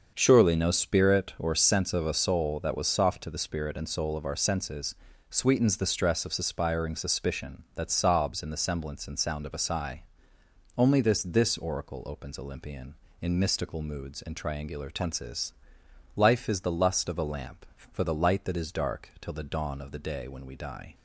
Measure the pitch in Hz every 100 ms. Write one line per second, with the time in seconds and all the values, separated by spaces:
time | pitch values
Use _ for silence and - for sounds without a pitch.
0 | _ - - 127 92 82 85 - - 98
1 | 98 98 - - 82 80 - 98 90 90
2 | 78 76 - 90 76 76 78 67 - -
3 | 95 - - 82 - 78 76 80 82 -
4 | 78 78 73 71 - 95 - 73 71 -
5 | - - _ - 127 135 113 - 95 -
6 | 90 80 87 - - - 82 82 80 80
7 | 85 - 90 - 71 71 - - 82 -
8 | 95 85 73 - 80 76 - 85 76 71
9 | - 73 - 76 73 76 - 82 71 62
10 | - _ _ _ _ _ _ - 127 139
11 | 110 101 90 110 113 - 82 69 - 65
12 | - 73 73 69 69 69 73 69 65 71
13 | - - 87 87 95 - 87 80 76 71
14 | 69 71 - 80 80 73 76 73 69 -
15 | 87 - 62 69 - - - - - -
16 | - - 107 123 - 95 90 85 92 -
17 | - 82 78 73 64 - - - - -
18 | 82 78 87 95 - 85 80 - 71 52
19 | - - - 78 71 80 76 69 69 73
20 | 78 71 64 69 67 - 76 127 - -